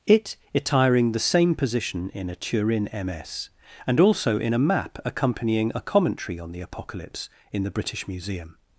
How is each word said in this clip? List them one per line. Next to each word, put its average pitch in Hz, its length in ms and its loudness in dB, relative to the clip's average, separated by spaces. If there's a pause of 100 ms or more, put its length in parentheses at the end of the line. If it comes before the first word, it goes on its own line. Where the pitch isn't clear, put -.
It 214 280 4 (200)
attiring 131 560 4
the 110 80 0
same 175 340 4
position 110 600 -2
in 92 160 -6
a 87 60 -6
Turin 107 520 0
M 98 200 -6
S., - 420 -10 (360)
and 127 140 2
also 170 400 4
in 117 140 0
a 117 40 2
map 147 460 0
accompanying 113 720 0
a 113 60 -4
commentary 120 580 0
on 85 140 -10
the 87 80 -10
Apocalypse - 640 -12 (240)
in 98 120 -2
the 98 80 -2
British - 360 -6
Museum. 90 480 -8 (220)